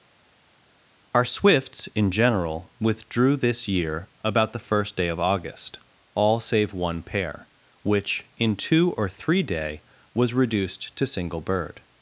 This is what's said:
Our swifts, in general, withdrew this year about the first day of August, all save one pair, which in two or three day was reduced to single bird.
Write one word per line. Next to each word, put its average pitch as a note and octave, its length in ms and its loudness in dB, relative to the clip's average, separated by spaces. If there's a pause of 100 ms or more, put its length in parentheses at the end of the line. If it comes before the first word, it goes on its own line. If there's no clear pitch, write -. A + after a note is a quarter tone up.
(1120)
Our A#2+ 140 4
swifts, - 680 2
in G2+ 160 2
general, F2+ 580 0 (100)
withdrew A#2+ 560 2
this A#2+ 320 -2
year E2 400 -2 (160)
about A2 280 2
the A2 80 -10
first G#2 360 -2
day F2+ 120 0
of E2 100 -2
August, F2 600 -4 (340)
all G#2+ 260 2
save G#2+ 320 0
one F2 300 -4
pair, - 460 -6 (340)
which - 460 0 (100)
in A2 180 0
two E3 360 2
or G2+ 180 -2
three F3+ 320 -2
day D#2 400 -4 (300)
was A#2 220 0
reduced A2+ 600 0
to C3+ 100 0
single E2+ 340 -6
bird. F2 400 -4 (220)